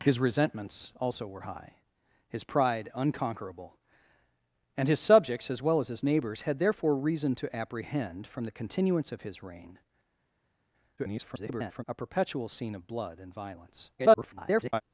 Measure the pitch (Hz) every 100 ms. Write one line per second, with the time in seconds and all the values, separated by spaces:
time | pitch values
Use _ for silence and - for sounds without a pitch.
0 | 143 120 131 117 147 110 101 - - -
1 | 127 117 107 95 98 82 - _ _ _
2 | _ _ _ 113 - 151 127 113 104 123
3 | 143 - 127 110 95 87 87 _ _ _
4 | _ _ _ _ _ _ _ - 135 151
5 | - 214 160 120 - 123 143 160 120 117
6 | 143 151 120 110 - 139 185 214 160 139
7 | 147 160 143 123 135 117 113 117 107 147
8 | 104 87 107 - 113 - 110 - 190 175
9 | - 113 104 90 95 87 87 92 _ _
10 | _ _ _ _ _ _ _ _ _ _
11 | 113 104 - - 104 120 110 - - 120
12 | 120 - 185 139 113 - 113 101 87 117
13 | 98 82 92 90 101 85 - - - _
14 | 131 220 - - - 220 - 113 _